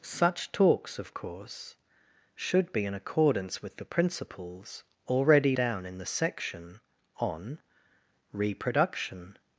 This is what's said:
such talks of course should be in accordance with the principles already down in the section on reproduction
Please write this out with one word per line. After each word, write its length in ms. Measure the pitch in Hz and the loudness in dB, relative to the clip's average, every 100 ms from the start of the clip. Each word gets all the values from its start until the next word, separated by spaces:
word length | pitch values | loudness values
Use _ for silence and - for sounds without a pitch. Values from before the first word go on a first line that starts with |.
such 480 | - - 180 180 - | -12 2 2 2 -10
talks 460 | - 196 120 - - | 4 6 6 0 -12
of 160 | 95 | -10
course 640 | - 95 90 101 - - - _ _ _ _ _ | -10 -10 -10 -14 -16 -16 -20 _ _ _ _ _
should 400 | - - 185 180 | -12 2 2 2
be 120 | 110 | -2
in 100 | 101 | -2
accordance 640 | 98 - - 156 107 92 - | -6 -2 4 4 4 -2 -8
with 140 | 101 | -10
the 100 | - | -12
principles 960 | - - 175 - - - 87 90 101 - _ _ - | -4 0 0 0 -10 -8 -12 -12 -14 -18 _ _ -2
already 480 | 127 139 147 139 | 2 8 8 6
down 320 | 131 123 101 92 | 2 0 -2 -6
in 100 | 92 | -8
the 80 | |
section 760 | 90 - 165 - - 87 85 95 _ _ _ - | -8 -4 -4 -4 -10 -10 -14 -18 _ _ _ -4
on 400 | 113 80 101 151 _ _ _ _ _ _ _ | -4 -4 -8 -12 _ _ _ _ _ _ _
reproduction 1080 | 101 104 101 - 117 165 - - 92 87 - _ | -2 -2 -2 -2 2 0 -2 -10 -10 -14 -18 _